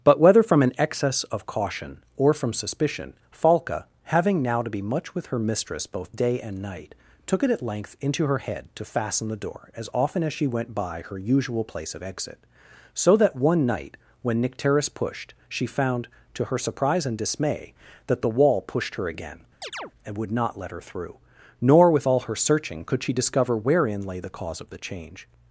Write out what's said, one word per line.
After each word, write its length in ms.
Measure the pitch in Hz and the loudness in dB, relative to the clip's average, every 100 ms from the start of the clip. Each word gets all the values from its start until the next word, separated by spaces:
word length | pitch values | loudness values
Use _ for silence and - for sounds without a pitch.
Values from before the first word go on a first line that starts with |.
But 160 | - 143 | 6 8
whether 220 | 165 208 | 8 8
from 220 | 220 160 | 6 4
an 100 | 127 - | 4 2
excess 460 | 156 - 139 131 | -2 0 -2 -2
of 200 | - 107 | -6 -8
caution 580 | - 113 98 - 71 65 _ - | -6 -4 -4 -6 -12 -16 _ 2
or 160 | 139 | 2
from 200 | 151 123 | 2 -2
suspicion, 600 | 110 104 - 147 - 69 - _ | -4 -8 -2 -4 -2 -12 -14 _
Falca, 560 | - 160 170 - 78 - _ | 2 4 4 0 -8 -10 _
having 360 | - 165 185 190 | -2 0 2 0
now 220 | 123 117 | 0 -2
to 60 | 113 | -2
be 140 | 101 | -6
much 320 | 101 135 - | -4 -4 -4
with 140 | 180 - | -10 -4
her 120 | 123 | -2
mistress 480 | 110 110 - 78 - | -2 -2 -6 -10 -8
both 300 | 92 90 | -10 -10
day 240 | 117 123 123 | -4 -2 -2
and 220 | 113 95 | -6 -8
night, 320 | 101 87 78 - _ _ | -8 -10 -16 -20 _ _
took 180 | - 190 | -4 0
it 80 | 269 | 0
at 120 | 233 | -2
length 340 | 117 104 101 - | -4 -6 -8 -6
into 260 | 139 143 151 | -4 0 0
her 120 | 135 | 0
head 300 | - 87 - | -2 -8 -10
to 100 | - | -14
fasten 440 | 107 120 107 - 110 | -6 -4 -2 -4 -4
the 80 | 107 | -6
door 340 | 92 - - | -8 -10 -16
as 140 | - 110 | -14 -6
often 280 | 123 135 175 | -2 -2 0
as 100 | 160 | -4
she 140 | - 143 | -2 -2
went 280 | 117 117 | -2 -4
by 260 | 104 90 82 | -6 -6 -8
her 140 | - 98 | -10 -8
usual 480 | 98 135 127 113 | 2 2 2 -4
place 300 | 110 - 80 | -4 -8 -10
of 80 | - | -10
exit, 360 | 92 92 - - _ _ - - - | -10 -10 -12 -14 _ _ -20 -20 -14
so 240 | - 170 208 | 2 6 6
that 180 | - | 6
one 300 | 131 143 175 | 4 4 4
night, 320 | 123 92 69 - _ _ | 2 0 -6 -18 _ _
when 200 | 127 113 | -2 0
Nycteris 480 | 123 - 143 143 147 | 0 0 2 2 0
pushed, 440 | - 113 - - - _ | -4 -6 -6 -16 -20 _
she 180 | - 120 | -6 -4
found, 420 | - 135 123 117 - _ | 0 0 0 -6 -16 _
to 100 | - | -6
her 140 | 120 127 | -2 -2
surprise 480 | - - 135 175 135 | -4 -2 0 0 -2
and 100 | 110 | -4
dismay, 560 | 107 - 147 117 - _ - - | -6 -2 -2 -2 -8 _ -20 -20
that 160 | - 127 | -4 0
the 80 | 120 | 0
wall 320 | 113 143 107 | 4 4 4
pushed 360 | - 127 - - | -2 -6 -4 -6
her 100 | 90 | -6
again, 320 | 80 80 - - _ - - - _ | -6 -12 -14 -20 _ -14 -12 -14 _
and 120 | - 104 | -10 -8
would 140 | 107 | -4
not 260 | 117 117 - | -2 -2 -4
let 140 | 90 | -10
her 100 | 87 | -12
through; 360 | - 95 82 - _ _ - _ | -10 -10 -10 -12 _ _ -20 _
nor 300 | 123 156 175 | 6 8 8
with 140 | 151 | 6
all 160 | 135 127 | 2 0
her 140 | - | 0
searching 500 | 107 - 151 - 80 | -4 0 0 0 -12
could 180 | - 131 | -4 -4
she 100 | - | -2
discover 440 | 123 123 135 123 113 | -2 0 0 0 0
wherein 460 | 113 175 127 101 | 2 2 0 -2
lay 160 | 95 92 | -6 -8
the 100 | 92 | -10
cause 320 | - 85 - | -8 -8 -8
of 80 | - | -12
the 80 | 85 | -14
change. 500 | - 92 80 87 - _ _ | -12 -12 -12 -18 -20 _ _